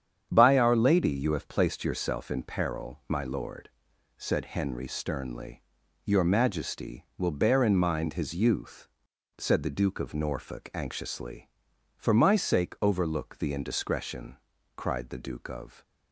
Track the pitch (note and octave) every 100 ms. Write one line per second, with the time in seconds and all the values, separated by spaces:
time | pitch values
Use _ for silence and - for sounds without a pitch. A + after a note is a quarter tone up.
0 | _ _ _ F2+ B2 C#3 A#2+ A#2 A#2+ D#3+
1 | - C#2 D2+ D2+ - - F2+ - D#2 C2
2 | - A#1+ - C2 - - D#2 A#1 A#1 C2+
3 | _ D2+ C2+ C2+ A1+ G1+ - _ _ _
4 | _ _ - D#2+ - F2+ D2 B1 C2 -
5 | - D2 C2 A#1 A1+ A#1+ _ _ _ _
6 | - G2 F2 G#2 B2 F#2 D2 - A#1 A#1
7 | _ - F2+ C#2+ G#2+ C3+ A#2 F#2+ F2 D#2+
8 | E2 F2 D2+ E2+ A#2 D2+ - - - _
9 | _ _ _ - - F#2+ D2 D2 G2 -
10 | C#2 D2+ D2+ C2+ - A#1 - F2 C#2 -
11 | B1+ - A#1+ A1 - _ _ _ _ _
12 | - A2 E3 G#3 - G2 F2+ - G#2 F#2
13 | E2 D#2 - - D2+ C#2+ C2 - - D#2
14 | - B1+ A#1 B1 _ _ _ - - B1
15 | B1 C2 C2 B1 - A#1+ A1+ - _ _
16 | _